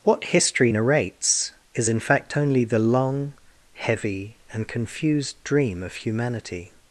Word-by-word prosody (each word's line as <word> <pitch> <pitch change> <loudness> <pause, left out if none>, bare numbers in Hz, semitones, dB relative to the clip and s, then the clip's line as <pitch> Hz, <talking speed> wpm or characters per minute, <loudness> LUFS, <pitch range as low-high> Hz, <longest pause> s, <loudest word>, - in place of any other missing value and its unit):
What 220 +1 +3
history 140 -9 +4
narrates 120 +7 +2 0.2
is 120 -2 +1
in 115 0 +1
fact 140 +4 +1
only 135 -4 +2
the 115 -1 0
long, 130 +5 +1 0.4
heavy, 100 +2 -4 0.2
and 110 -1 -6
confused 145 +4 -3
dream 130 -11 0
of 90 - -10
humanity. 110 -6 -6
120 Hz, 130 wpm, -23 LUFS, 110-140 Hz, 0.4 s, history